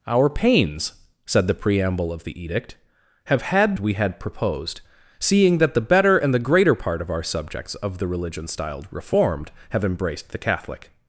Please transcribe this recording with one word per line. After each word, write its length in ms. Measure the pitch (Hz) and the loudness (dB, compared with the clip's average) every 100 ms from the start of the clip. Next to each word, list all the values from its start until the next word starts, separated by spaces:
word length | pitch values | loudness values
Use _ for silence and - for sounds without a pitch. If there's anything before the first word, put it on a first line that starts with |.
| - | 0
"Our 240 | 120 143 | 2 2
pains," 640 | - 233 233 85 76 - - _ _ - | 2 2 4 2 -4 -10 -12 _ _ 0
said 180 | 110 | 2
the 80 | 95 | 2
preamble 580 | 92 104 101 95 90 85 | 0 0 0 0 -2 -4
of 120 | 82 | -6
the 200 | - - | -10 -12
edict, 320 | 82 98 - - _ _ _ _ | -6 -6 -6 -20 _ _ _ _
"have 180 | - 135 | -2 -2
had 320 | - 190 208 190 | 2 2 2 0
we 160 | 104 | -2
had 260 | 98 101 - | 0 -2 -2
proposed, 640 | - - 107 69 82 - - _ _ _ | -10 -4 -4 -2 -8 -12 -20 _ _ _
seeing 380 | - 202 190 170 | 2 4 6 4
that 160 | 156 | 2
the 80 | 120 | 2
better 380 | 110 185 196 190 | 4 4 6 4
and 160 | 139 | 4
the 100 | 123 | 0
greater 300 | 120 180 190 | 4 4 4
part 260 | 120 95 85 | 2 0 -4
of 80 | 85 | -4
our 140 | 85 | -4
subjects 520 | - 82 76 - - - | -4 -6 -6 -10 -12 -8
of 200 | 104 92 | -8 -4
the 100 | 92 | -4
religion 400 | 90 85 82 80 | -4 -4 -8 -10
styled 400 | - 76 71 76 | -8 -8 -8 -10
Reformed 640 | 85 - 202 143 76 76 - - | -14 -2 2 2 -2 -8 -16 -6
have 120 | 107 | -2
embraced 500 | 98 90 90 73 - | -2 -2 -4 -6 -12
the 60 | - | -8
Catholic. 520 | - 92 - 65 - _ | -4 -4 -6 -14 -16 _